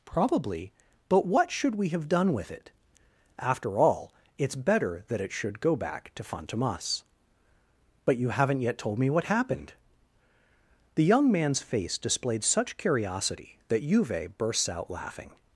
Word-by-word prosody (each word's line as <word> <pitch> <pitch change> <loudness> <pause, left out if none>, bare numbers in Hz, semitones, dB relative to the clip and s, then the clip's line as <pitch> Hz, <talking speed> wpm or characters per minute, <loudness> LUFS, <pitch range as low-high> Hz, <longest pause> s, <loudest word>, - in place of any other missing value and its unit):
"Probably, 95 +4 -1 0.4
but 190 +1 +6
what 350 - +3
should 280 -6 0
we 200 -3 0
have 165 -3 -4
done 180 +1 +4
with 105 - -5
it? - - -15 0.7
After - - -2
all, - - +4 0.3
it's 135 -1 -2
better 135 - +1
that 115 -4 -3
it 95 - -6
should 105 -1 -5
go 160 +5 +3
back - - -8
to - - -9
Fantômas." - - -3 1.0
"But 140 - +4
you 125 +1 0
haven't 135 +3 +2
yet 120 0 -1
told 105 -1 -4
me 130 +1 +3
what 170 +4 +2
happened!" 235 +6 -1 1.2
The 155 - +4
young 245 - +6
man's 150 - +2
face 145 - -3
displayed 115 -4 -1
such 220 - +3
curiosity 100 -5 -2
that 115 +3 0
Juve 210 +8 0
bursts 115 0 +1
out - - -7
laughing. - - -10
140 Hz, 155 wpm, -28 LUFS, 115-190 Hz, 1.2 s, but